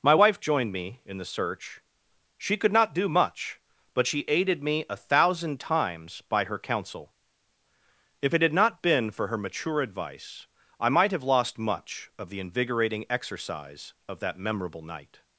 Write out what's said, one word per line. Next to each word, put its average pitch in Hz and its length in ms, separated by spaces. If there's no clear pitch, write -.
My 151 120
wife 202 260
joined 135 320
me 92 340
in 98 120
the 92 80
search. - 560
She - 180
could 202 160
not 214 240
do 190 140
much, 151 500
but 123 140
she 143 240
aided 170 340
me 151 260
a 101 80
thousand 160 640
times 87 720
by 104 160
her 98 140
counsel. 95 540
If 143 140
it 160 100
had 156 100
not 196 300
been 127 300
for 101 160
her 110 100
mature 147 420
advice 92 680
I 117 80
might 180 240
have 147 100
lost 127 340
much 107 600
of 92 120
the 98 100
invigorating 113 680
exercise 78 840
of 92 100
that 92 180
memorable 92 460
night. 78 380